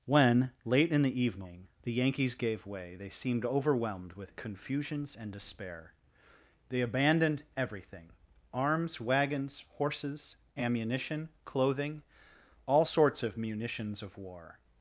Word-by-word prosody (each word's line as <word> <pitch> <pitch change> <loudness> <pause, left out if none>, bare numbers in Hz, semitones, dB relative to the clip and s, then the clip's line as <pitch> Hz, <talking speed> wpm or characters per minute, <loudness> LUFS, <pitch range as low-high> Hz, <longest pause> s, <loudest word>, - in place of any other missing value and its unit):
When, 130 -2 +6
late 140 +8 +5
in 145 -1 +5
the 130 -2 +1
evening, 95 -6 -3 0.2
the 120 - -3
Yankees 130 0 +2
gave 115 -3 -2
way, 95 -3 -10
they 100 0 -11
seemed 120 +3 -2
overwhelmed 115 - 0
with 95 0 -14
confusions 145 - -5
and 110 -3 -9
despair. 100 -5 -8 0.8
They 125 -1 0
abandoned 150 +4 +3
everything 100 -8 -6 0.4
arms, 155 +5 0
wagons, 140 +3 +1
horses, 145 0 -3 0.2
ammunition, 125 +6 -2
clothing, 145 +3 0 0.6
all 150 +4 +6
sorts 155 -4 +4
of 115 -1 -3
munitions 110 -1 -4
of 100 -2 -13
war. 90 -5 -14
125 Hz, 120 wpm, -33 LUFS, 105-145 Hz, 0.8 s, When